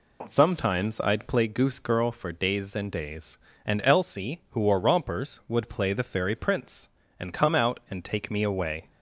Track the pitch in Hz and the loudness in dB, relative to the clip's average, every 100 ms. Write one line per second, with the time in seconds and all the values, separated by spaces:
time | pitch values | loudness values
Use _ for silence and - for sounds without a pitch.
0 | _ _ - - 165 180 107 90 104 - | _ _ 0 4 4 4 0 2 0 0
1 | - 110 - 123 117 110 135 - - 117 | 0 0 0 0 0 0 -2 -2 0 0
2 | 120 - 90 82 92 101 98 110 101 92 | 0 -4 -10 -2 0 0 -2 -6 -4 -6
3 | 73 78 - - - _ - 104 127 165 | -6 -10 -12 -16 -20 _ -2 0 4 4
4 | 175 101 98 165 _ 117 104 98 101 175 | 2 -6 -6 -8 _ 0 2 4 4 2
5 | - 90 120 - - 117 110 - 98 101 | 0 -4 -6 -10 -4 -4 -2 -2 0 0
6 | - 92 92 110 - 185 - - - _ | -2 -2 -2 -2 -2 -2 -4 -12 -14 _
7 | _ _ 95 - 151 165 120 - _ 95 | _ _ -10 0 2 4 2 0 _ -10
8 | - 107 - 104 104 95 82 80 - _ | -4 -6 -2 -2 0 0 -2 -4 -12 _